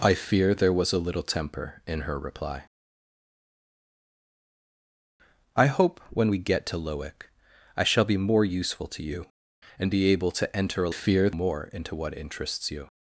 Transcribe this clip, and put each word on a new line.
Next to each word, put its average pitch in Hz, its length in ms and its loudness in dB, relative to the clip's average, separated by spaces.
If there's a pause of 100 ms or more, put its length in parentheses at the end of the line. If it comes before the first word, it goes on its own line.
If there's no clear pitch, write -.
I 98 120 6
fear 95 400 2
there 95 180 4
was 90 200 0
a 87 120 0
little 85 160 -4
temper 73 640 -6
in 80 160 -6
her 73 160 -4
reply. 71 460 -8 (3000)
"I 127 120 6
hope 175 420 2
when 113 220 2
we 98 80 0
get 90 280 0
to 90 100 -6
Lowick, 73 520 -8 (480)
I 92 60 0
shall 110 220 4
be 107 120 2
more 107 260 4
useful 90 440 -4
to - 160 -12
you, 73 240 -8 (500)
and 95 140 0
be 98 200 4
able 90 200 2
to - 260 -4
enter 95 260 -2
a 87 80 0
fear 95 460 2
more 82 280 -2 (100)
into 82 200 -8
what 78 240 -6
interests - 540 -8
you." 73 160 -10 (200)